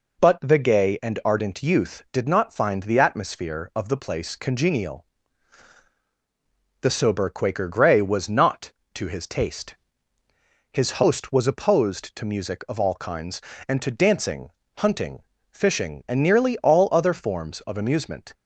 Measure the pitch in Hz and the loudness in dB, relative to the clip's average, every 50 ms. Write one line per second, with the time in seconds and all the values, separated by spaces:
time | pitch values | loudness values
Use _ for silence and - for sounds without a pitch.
0 | _ _ _ _ - 170 180 - - 131 156 151 127 127 110 104 98 98 101 - | _ _ _ _ 6 6 6 4 4 4 4 4 6 4 4 4 4 2 0 -2
1 | - 117 107 - - 110 107 107 107 101 90 - - 151 185 147 90 - - - | -4 -6 -6 -2 0 0 0 0 0 -4 -6 -4 -2 2 2 2 2 0 -8 -18
2 | - _ - 127 120 143 170 202 226 - - - 113 104 98 98 95 104 113 123 | -20 _ -4 -4 0 2 2 0 0 0 -2 -2 -2 -2 -2 -4 -2 0 4 4
3 | 143 170 - 110 101 - - _ 90 80 78 80 82 - _ 113 98 104 135 135 | 4 2 0 -4 -10 -10 -8 _ -8 -6 -6 -8 -8 -6 _ -8 -4 -4 -6 -6
4 | - - 85 82 82 - - _ - 131 131 120 147 180 170 117 98 78 67 69 | -4 -6 -6 -6 -6 -8 -12 _ -4 -4 -2 0 0 0 0 0 -4 -4 -8 -12
5 | _ _ _ _ _ _ _ _ _ _ _ _ - _ _ _ _ _ _ _ | _ _ _ _ _ _ _ _ _ _ _ _ -20 _ _ _ _ _ _ _
6 | _ _ _ _ _ _ _ _ _ _ _ _ _ _ _ _ - 131 - - | _ _ _ _ _ _ _ _ _ _ _ _ _ _ _ _ -2 -2 0 2
7 | 131 113 98 - 98 90 _ - 113 98 92 - 95 87 82 - 135 170 143 107 | 0 2 2 2 -2 -4 _ -2 -4 -2 -2 -4 -8 -4 2 4 6 6 6 6
8 | 101 95 104 98 85 - 104 123 160 - - _ - - _ _ _ _ _ - | 4 2 0 -2 -2 -2 0 2 2 2 0 _ -18 -20 _ _ _ _ _ -10
9 | 101 87 85 87 - - - - 117 78 - - - - - _ _ _ _ _ | -8 -8 -8 -10 -10 -8 -4 -4 -4 -4 -4 -12 -16 -16 -18 _ _ _ _ _
10 | _ _ _ _ _ _ _ _ _ _ _ _ _ _ - 143 127 - - - | _ _ _ _ _ _ _ _ _ _ _ _ _ _ -2 -2 -2 -2 0 2
11 | - 175 135 - - - - 131 113 131 131 - - - 208 160 113 101 92 - | 2 2 2 0 -6 0 0 2 2 2 -2 0 0 2 4 4 4 2 -2 -6
12 | - - _ - 113 104 104 101 92 - 92 - - - 113 107 101 95 90 - | -12 -16 _ -10 -6 -4 -4 -4 -4 -6 -8 -10 -8 -10 -4 -2 0 -2 -2 -4
13 | - - 85 80 80 87 92 - - - - - - - 135 131 - 143 123 - | -8 -8 -8 -8 -8 -10 -12 -14 -16 -18 -20 -16 -6 -4 -4 -4 -4 -6 -2 2
14 | 175 208 208 - - 101 78 67 64 - _ _ _ _ _ - - 208 104 - | 2 2 2 0 -2 -6 -6 -8 -12 -18 _ _ _ _ _ -2 -2 -2 0 -2
15 | 95 71 67 - _ _ _ _ _ _ _ - - 196 - - 98 80 73 69 | -6 -8 -8 -16 _ _ _ _ _ _ _ 0 0 0 0 0 -6 -8 -8 -14
16 | - - 123 131 147 170 202 233 262 254 240 - - 143 156 175 190 - - 165 | -8 -4 0 0 2 4 4 4 2 0 -4 0 4 4 6 6 4 4 2 2
17 | 160 180 170 - - 113 95 85 80 80 - - - - 98 107 104 117 143 160 | 2 2 -2 -2 -4 -6 -4 -4 -8 -10 -12 -12 -10 -8 -6 -4 -2 -2 -2 -2
18 | - - 78 - _ - - _ _ | -4 -6 -12 -12 _ -20 -20 _ _